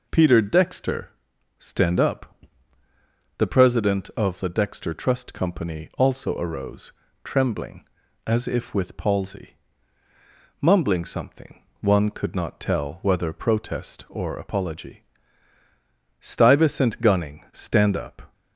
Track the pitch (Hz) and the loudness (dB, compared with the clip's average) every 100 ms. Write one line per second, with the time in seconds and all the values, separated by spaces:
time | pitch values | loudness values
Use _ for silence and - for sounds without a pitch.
0 | _ - 156 120 104 170 180 - - 73 | _ 4 6 6 6 2 2 -2 -4 -4
1 | - _ _ _ _ _ - - 87 90 | -8 _ _ _ _ _ -8 0 0 2
2 | 143 - - _ - _ _ _ _ _ | 0 -2 -16 _ -20 _ _ _ _ _
3 | _ _ _ - 104 131 131 120 101 98 | _ _ _ -4 0 4 4 4 0 -2
4 | - - 101 87 92 98 101 - 87 80 | -6 -2 -2 -2 -4 0 -2 -2 -6 -2
5 | - 123 - - 90 87 85 80 78 - | -2 -2 -6 -6 -6 -4 -6 -8 -10 0
6 | 135 127 98 - 85 73 64 57 - _ | 0 0 -4 -4 -4 -4 -8 -12 -18 _
7 | _ _ - 139 131 98 58 90 _ _ | _ _ -4 0 0 -2 -8 -12 _ _
8 | _ _ - 117 - 120 - 104 90 - | _ _ -2 0 0 -4 -2 -4 -2 -4
9 | 104 101 95 - - _ _ _ _ _ | 0 0 -2 -10 -16 _ _ _ _ _
10 | _ _ _ _ _ _ 147 196 123 90 | _ _ _ _ _ _ 4 4 4 0
11 | 82 - 80 - - - _ _ 101 101 | -2 -8 -10 -14 -20 -20 _ _ 2 4
12 | 104 - 92 95 82 _ - 85 71 82 | 2 -2 -4 -4 -6 _ -2 0 -2 -2
13 | 98 92 82 - - 110 - 71 - - | 0 0 -2 -2 0 0 -2 -8 -8 -14
14 | - 110 85 - - 101 92 80 - - | -12 -6 -6 -6 -4 -4 -4 -6 -12 -18
15 | _ _ _ _ _ _ _ _ _ _ | _ _ _ _ _ _ _ _ _ _
16 | _ _ - - 120 143 156 - 123 - | _ _ -8 4 4 6 2 2 -2 2
17 | 113 92 76 73 - - - 110 104 87 | 2 2 -2 -12 -20 -14 0 2 2 0
18 | 60 - - _ _ | -6 -16 -20 _ _